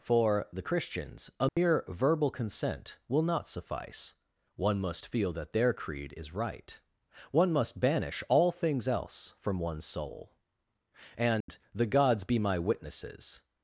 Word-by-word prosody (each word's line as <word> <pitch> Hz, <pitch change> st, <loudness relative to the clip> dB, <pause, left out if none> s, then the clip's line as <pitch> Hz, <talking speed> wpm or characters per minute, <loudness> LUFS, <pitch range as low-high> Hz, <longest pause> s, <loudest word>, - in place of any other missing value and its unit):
For 110 Hz, -3 st, +3 dB
the -, -, -7 dB
Christians -, -, -3 dB
a 135 Hz, -, +4 dB
mere 170 Hz, +4 st, +4 dB
verbal 140 Hz, -, +3 dB
consent 110 Hz, -5 st, -3 dB
will 150 Hz, +5 st, +3 dB
not 170 Hz, 0 st, 0 dB
suffice, -, -, -6 dB, 0.4 s
one 100 Hz, +2 st, +1 dB
must 90 Hz, -4 st, -3 dB
feel 100 Hz, -7 st, 0 dB
that 80 Hz, -, -8 dB
their 120 Hz, +2 st, +4 dB
creed 70 Hz, -6 st, -8 dB
is 80 Hz, 0 st, -10 dB
right, 115 Hz, +4 st, -5 dB, 0.5 s
one 175 Hz, +4 st, +6 dB
must 150 Hz, -3 st, +1 dB
banish 140 Hz, +5 st, +2 dB
all 175 Hz, +1 st, +6 dB
things 160 Hz, -, 0 dB
else -, -, -2 dB
from 95 Hz, -3 st, -2 dB
one's 85 Hz, -2 st, -4 dB
soul. -, -, -4 dB, 0.9 s
And, 115 Hz, -2 st, +1 dB, 0.2 s
the 120 Hz, -, +2 dB
gods 125 Hz, -5 st, +4 dB
be 120 Hz, +3 st, +2 dB
my 100 Hz, -4 st, +1 dB
witnesses! 85 Hz, -, -3 dB
115 Hz, 145 wpm, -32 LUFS, 95-140 Hz, 0.9 s, one